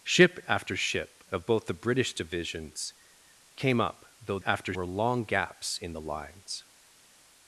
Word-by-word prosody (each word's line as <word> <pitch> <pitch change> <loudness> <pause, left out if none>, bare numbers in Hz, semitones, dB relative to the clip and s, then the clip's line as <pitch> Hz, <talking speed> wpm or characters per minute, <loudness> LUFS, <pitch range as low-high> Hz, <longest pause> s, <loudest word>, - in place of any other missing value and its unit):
Ship 180 0 +8
after - - +1
ship - - -1
of 90 -2 -3
both 110 -2 +3
the - - -3
British 120 +6 +1
divisions 80 -3 -5 0.6
came 130 -4 +3
up, 100 -7 -2
though 100 -1 -4
after 100 -1 +1
were 90 -1 -3
long 115 +7 +1
gaps 105 - 0
in 85 -2 -9
the 80 - -9
lines. 75 -1 -8
95 Hz, 145 wpm, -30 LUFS, 85-120 Hz, 0.6 s, Ship